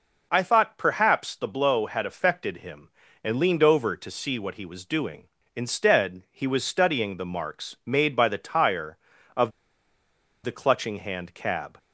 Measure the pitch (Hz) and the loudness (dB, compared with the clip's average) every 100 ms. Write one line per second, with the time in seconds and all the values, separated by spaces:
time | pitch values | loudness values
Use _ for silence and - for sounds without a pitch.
0 | _ _ _ 180 180 226 208 - 156 139 | _ _ _ 0 4 4 4 0 -2 2
1 | 214 156 - - 117 127 139 120 107 113 | 2 2 -2 -8 -6 0 2 2 0 -4
2 | 101 - 180 175 107 87 90 73 73 _ | -6 0 0 0 -6 -8 -14 -14 -20 _
3 | _ _ - 120 180 165 151 156 113 85 | _ _ -4 0 0 4 6 6 0 -4
4 | 104 - 147 123 98 90 90 90 - 156 | -10 -10 -6 -6 -6 -8 -12 -12 -6 -4
5 | 110 73 _ _ _ - 120 - 214 147 | -4 -8 _ _ _ -10 -8 0 4 4
6 | 95 92 _ _ 135 131 - - 185 135 | 2 -6 _ _ -2 -2 -2 2 2 2
7 | 104 90 90 87 78 - - - - 139 | -4 -4 -6 -4 -6 -10 -16 -14 -2 0
8 | 151 120 117 101 - 165 131 90 78 - | 2 2 2 2 -2 2 2 0 -6 -14
9 | _ _ _ - 117 _ _ _ _ _ | _ _ _ -2 -2 _ _ _ _ _
10 | _ _ _ _ - - 139 123 117 101 | _ _ _ _ -10 -2 0 0 -2 -8
11 | 104 92 87 - 110 85 73 - _ | -8 -8 -10 -8 -4 -4 -6 -16 _